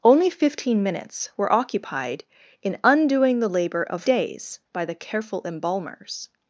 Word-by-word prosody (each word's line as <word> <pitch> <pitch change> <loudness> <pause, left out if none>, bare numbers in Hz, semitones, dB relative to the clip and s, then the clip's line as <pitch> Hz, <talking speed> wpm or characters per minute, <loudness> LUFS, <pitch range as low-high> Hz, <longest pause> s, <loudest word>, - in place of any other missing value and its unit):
Only 285 +11 +8
fifteen 290 - +1
minutes 195 -1 -4
were - - 0
occupied - - -1 0.4
in 195 -3 -3
undoing 265 -2 +5
the 225 - +2
labor 175 -3 -1
of 180 -1 -7
days 260 -2 -1
by 175 -1 -3
the 170 0 -6
careful 215 +3 -6
embalmers. 170 +1 -6
215 Hz, 140 wpm, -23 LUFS, 175-260 Hz, 0.4 s, Only